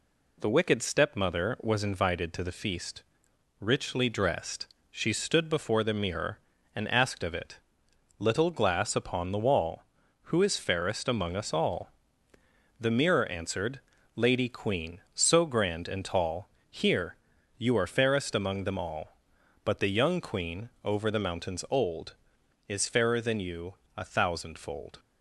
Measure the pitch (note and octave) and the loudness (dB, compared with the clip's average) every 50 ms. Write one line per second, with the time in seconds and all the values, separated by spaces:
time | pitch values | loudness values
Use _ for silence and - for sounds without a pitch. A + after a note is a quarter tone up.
0 | _ _ _ _ _ _ _ _ - G#2+ A2 D#3+ F3+ - D3 A2+ - - - D3 | _ _ _ _ _ _ _ _ -2 2 4 4 4 4 2 2 2 0 4 4
1 | C#3+ - - G2 F#2+ F2+ E2+ F2 F2 G#2+ C3 - - A2+ A2 G#2 G#2 G#2 G2 F2+ | 4 4 4 0 0 0 2 0 0 0 -2 -2 0 0 0 0 0 -4 0 2
2 | G2+ F#2 F2+ E2+ F2 D#2+ - - F2 F2+ - - - A2 F2 E2 - - - - | 2 2 2 0 -4 -6 -4 -6 -6 -6 -6 -4 -4 -4 -4 -4 -8 -10 -12 -14
3 | _ _ _ _ _ _ _ _ _ _ _ _ G2+ G#2 C3 - - - - B2+ | _ _ _ _ _ _ _ _ _ _ _ _ 0 0 0 0 0 -6 -2 0
4 | B2+ B2 G#2+ - G2 F2 - - - - - - - _ _ _ _ _ _ - | 0 0 2 2 0 0 0 -2 -6 -10 -10 -10 -12 _ _ _ _ _ _ -4
5 | - A2+ G#2 - - - - E3 E3 D#3 D#3+ D3 - - A2+ A2 G#2+ A2 G#2+ G#2 | -2 -2 -2 -2 -2 2 2 2 2 2 -2 -2 0 2 2 2 2 2 0 0
6 | G2+ F#2+ E2 D#2+ E2+ F2 - _ _ _ _ _ _ _ _ A2 G#2+ - - A#2+ | 0 -2 -2 -2 -4 -6 -6 _ _ _ _ _ _ _ _ -6 -2 2 4 4
7 | C3 - - - G2+ E2+ E2 E2+ - _ - - _ _ _ _ _ _ _ _ | 4 4 0 -6 -6 -4 -4 -6 -8 _ -18 -20 _ _ _ _ _ _ _ _
8 | _ _ _ _ G2+ A2 A2 - D#3+ F3+ D#3+ - A2 F#2+ F2 F2 G#2+ - - A2+ | _ _ _ _ 0 2 2 4 2 0 2 2 2 2 4 2 0 0 -2 -4
9 | - - - F2+ F2 F2+ G2 G#2 A2 C3 C#3+ A2+ E2 E2 F#2 - _ _ _ _ | -4 -4 -4 -4 -2 -2 -2 0 2 2 2 2 2 0 -6 -10 _ _ _ _
10 | _ _ _ _ _ - - E3+ G3 G3+ - - - - F2+ E2+ F2 F#2+ G#2+ - | _ _ _ _ _ -2 0 2 2 2 0 -2 0 0 0 0 0 -2 -2 -2
11 | - - B2 G#2+ F2 E2+ F2 G2 - - - D#3 D#3+ A#2 F2 - - - _ _ | -2 -2 0 0 -2 -2 -2 -4 -4 -2 -2 -2 0 -2 -2 -4 -10 -14 _ _
12 | _ _ _ _ _ _ - _ _ _ _ _ _ _ _ _ A#2 A#2 A2+ A#2 | _ _ _ _ _ _ -20 _ _ _ _ _ _ _ _ _ -2 0 2 4
13 | D3 F3+ F3+ C#3 A2 - F2 E2+ D#2+ - - F#2+ G2 A#2+ - - _ _ _ _ | 4 4 4 2 2 0 -4 -8 -6 -6 -4 -4 -4 -4 -6 -8 _ _ _ _
14 | _ _ _ - A2+ B2 B2+ B2 B2+ A#2 - - - A2+ G2 E2+ D#2+ E2 F2 - | _ _ _ 2 4 4 4 4 0 -4 -4 -4 -4 -2 -2 -2 -4 -8 -12 -16
15 | _ _ _ - - - - E3 E3+ D#3 B2+ A2 G2+ F2+ E2 E2 - - F#2+ G2 | _ _ _ 2 4 6 6 4 4 4 2 0 2 2 0 -4 -6 -6 -6 -6
16 | F#2 - - F#2+ E2+ D#2+ D#2+ F2 - _ _ _ _ _ - - - G#3 D#3+ G2+ | -6 0 2 2 2 2 -2 -6 -10 _ _ _ _ _ -6 0 2 2 2 2
17 | F2 D#2+ - _ _ _ _ _ _ _ _ _ A2 A#2+ B2 G#2 F2+ - - - | 0 -4 -10 _ _ _ _ _ _ _ _ _ 0 2 2 2 2 2 2 4
18 | C3 C3+ C#3 C#3 - - - A2 G2 F#2+ F#2+ G2 F#2+ G2 F#2+ F#2 F2 E2 D#2 D#2 | 4 4 4 2 0 -2 -2 0 0 0 -2 -2 -2 -2 -2 -4 -4 -6 -6 -8
19 | - - _ _ _ _ _ _ _ _ _ _ _ A2 G2+ - G#2+ G2 G2 G#2+ | -10 -12 _ _ _ _ _ _ _ _ _ _ _ -2 0 2 0 0 2 2
20 | C3 D#3+ F3+ F3 - - - G2 F2 E2 E2 F#2 A2 A#2+ _ _ - G#2 G#2 G#2 | 2 2 2 -2 -4 -4 -4 -4 -4 -4 -6 -8 -10 -12 _ _ -4 -2 -2 0
21 | G#2+ A2 G2+ A2 G2+ F2+ F2 E2+ - F#2+ F#2 F2 - - C3 C#3 A2+ F2 E2 D#2 | 0 0 0 0 -2 -2 -4 -4 -6 -6 -8 -8 -6 -2 0 0 0 0 -2 -6
22 | - - - _ _ _ _ _ _ _ _ _ _ - G2+ G2+ - - - A#2+ | -10 -14 -18 _ _ _ _ _ _ _ _ _ _ -8 -4 -4 -4 2 2 4
23 | A#2 A#2 A#2+ A#2 A2+ A#2 A2+ G#2+ F#2 F2+ E2+ E2+ E2+ F#2 - _ _ _ _ - | 4 4 2 0 0 0 -2 -2 -2 -4 -6 -8 -8 -10 -12 _ _ _ _ -12
24 | F#2+ - - A2+ G2+ F2+ E2+ D#2+ - - - - - - D2 C#2+ G#1+ - - - | -12 -2 2 2 2 2 2 -2 -6 -12 -14 -12 -10 -10 -10 -10 -10 -14 -18 -20
25 | _ _ _ _ | _ _ _ _